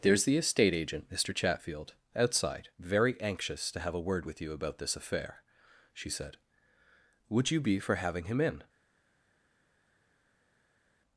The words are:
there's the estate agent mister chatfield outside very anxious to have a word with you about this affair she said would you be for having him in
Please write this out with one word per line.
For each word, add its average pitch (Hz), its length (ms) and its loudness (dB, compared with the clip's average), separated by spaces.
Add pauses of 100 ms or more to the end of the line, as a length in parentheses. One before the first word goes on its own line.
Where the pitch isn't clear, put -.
there's 98 220 6
the 139 140 4
estate 117 360 4
agent 80 380 -4
mister - 200 -4
chatfield 78 600 -2 (220)
outside 110 540 0 (100)
very 104 420 2
anxious 101 500 -4
to - 80 -6
have 85 140 -4
a 87 60 -2
word 90 260 0
with 78 160 -8
you 78 100 -4
about 78 280 -4
this 71 160 -4
affair - 480 -6 (500)
she - 160 -10
said - 280 -8 (920)
would 117 220 2
you 160 100 2
be 98 180 2
for 101 180 0
having 87 280 -2
him 117 160 0
in 160 220 -2 (2500)